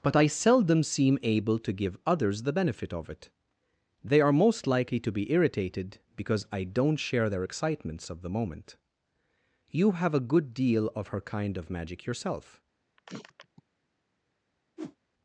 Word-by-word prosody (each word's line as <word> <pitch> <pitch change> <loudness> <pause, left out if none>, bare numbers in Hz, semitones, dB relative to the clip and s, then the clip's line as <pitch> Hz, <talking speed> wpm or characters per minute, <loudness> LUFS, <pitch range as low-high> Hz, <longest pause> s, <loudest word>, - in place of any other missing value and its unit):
But 145 0 +1
I 150 0 +8
seldom 165 - +5
seem 140 -1 +2
able 110 0 +1
to 115 - -4
give 100 -1 -4
others 110 - +1
the 145 +2 -1
benefit 170 - -2
of 85 -3 -8
it; - - -15 0.7
they 145 +2 +5
are 145 -1 +5
most 220 +9 +4
likely 125 -2 +1
to - - -4
be 100 +5 -4
irritated 105 - 0 0.2
because 105 0 -3
I 100 -2 -4
don't 125 +12 +1
share 120 -5 0
their 95 -3 -3
excitements 95 - -5
of 85 -2 -12
the 85 - -10
moment. 105 -5 -6 0.9
You 190 +9 +4
have 175 -3 -1
a 140 - +3
good 135 -1 +1
deal 115 -4 +1
of 105 -3 -7
her 100 - -6
kind 100 -1 -6
of 85 -4 -9
magic 90 +1 -9
yourself. 120 0 -7
115 Hz, 155 wpm, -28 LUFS, 100-150 Hz, 0.9 s, I